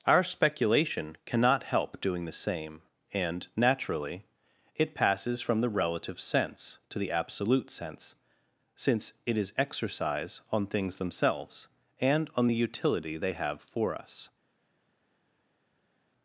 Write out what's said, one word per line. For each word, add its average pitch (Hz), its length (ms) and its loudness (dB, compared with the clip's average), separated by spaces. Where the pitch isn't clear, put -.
Our 160 160 6
speculation 117 1000 2
cannot 127 380 4
help - 380 -2
doing 90 240 0
the 82 60 -4
same; 80 500 -4
and, 87 420 -2
naturally, 98 720 0
it 160 200 0
passes 120 460 2
from 110 200 2
the 120 80 0
relative 87 500 -2
sense - 600 -2
to - 80 -6
the 98 140 -2
absolute 104 580 0
sense, - 460 -10
since - 380 0
it 117 100 0
is 101 200 -2
exercise 82 840 -2
on 104 140 2
things 98 320 -2
themselves 87 680 -2
and 147 360 2
on 123 120 4
the 117 100 4
utility 110 640 0
they 92 160 -2
have 76 280 -4
for 104 320 -2
us. - 360 -12